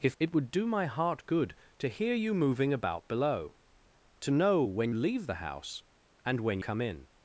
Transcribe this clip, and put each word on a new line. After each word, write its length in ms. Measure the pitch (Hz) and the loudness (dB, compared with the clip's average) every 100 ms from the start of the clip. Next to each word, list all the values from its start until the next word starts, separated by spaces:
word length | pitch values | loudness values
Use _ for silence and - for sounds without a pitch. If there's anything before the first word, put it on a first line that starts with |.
If 160 | 131 - | 0 0
it 160 | 165 | 0
would 160 | 165 123 | 0 0
do 160 | 180 226 | -2 0
my 200 | 214 170 | 0 0
heart 400 | 117 170 160 - | 0 -2 -2 0
good 280 | 170 117 - - _ | 0 0 -4 -20 _
to 120 | 131 | -6
hear 240 | - 226 | -2 0
you 200 | 240 220 | 0 0
moving 380 | 196 143 127 139 | 2 2 4 2
about 360 | 135 95 85 _ | 2 -2 -4 _
below, 460 | 113 147 110 73 - _ _ _ _ _ _ | 0 0 0 -6 -12 _ _ _ _ _ _
to 100 | - | 0
know 320 | 143 190 185 | 4 4 4
when 320 | 120 95 117 | 2 0 0
leave 360 | 113 160 247 151 | 0 0 -2 -4
the 80 | |
house 480 | 82 80 71 - - _ _ _ _ | -6 -6 -8 -10 -14 _ _ _ _
and 160 | 123 127 | -2 0
when 180 | 110 98 | 0 -2
come 200 | 92 107 | -2 -2
in. 280 | 120 78 67 _ | -4 -6 -14 _